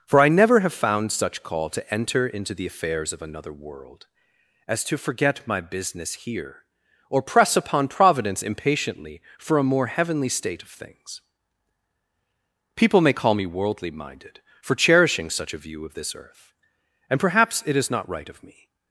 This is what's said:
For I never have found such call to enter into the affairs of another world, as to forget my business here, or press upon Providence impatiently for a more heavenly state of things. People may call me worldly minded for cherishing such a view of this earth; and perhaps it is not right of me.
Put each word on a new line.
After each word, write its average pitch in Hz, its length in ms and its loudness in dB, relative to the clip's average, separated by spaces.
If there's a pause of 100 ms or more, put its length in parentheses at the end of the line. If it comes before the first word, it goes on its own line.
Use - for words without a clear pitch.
For 143 140 6
I 143 100 8
never 214 320 6
have 185 120 0
found 107 380 0
such - 320 -4
call 80 260 -4
to - 240 -6
enter 117 340 -2
into 101 260 -8
the 90 140 -6
affairs 80 460 -6
of 80 80 -14
another 78 320 -12
world, 73 540 -18 (600)
as - 180 -2
to 156 120 -2
forget 139 500 -2
my 101 140 -2
business 87 520 -8
here, 85 520 -12 (440)
or 135 120 0
press - 340 4
upon 147 320 0
Providence 131 560 2
impatiently 104 800 -4 (160)
for - 200 0
a 139 60 4
more 135 240 2
heavenly 151 420 -2
state 90 340 -6
of - 60 -20
things. - 520 -18 (1500)
People 214 260 4
may 147 120 4
call 113 220 2
me 101 100 -2
worldly 92 460 -4
minded 71 500 -16 (200)
for - 140 0
cherishing 165 540 4
such - 240 -6
a 82 60 -10
view 78 260 -12
of 76 80 -14
this - 220 -10
earth; - 380 -20 (580)
and 135 80 0
perhaps 214 480 2
it 147 80 0
is 139 160 0
not 110 180 -4
right 82 180 -8
of - 140 -20
me. - 280 -20 (200)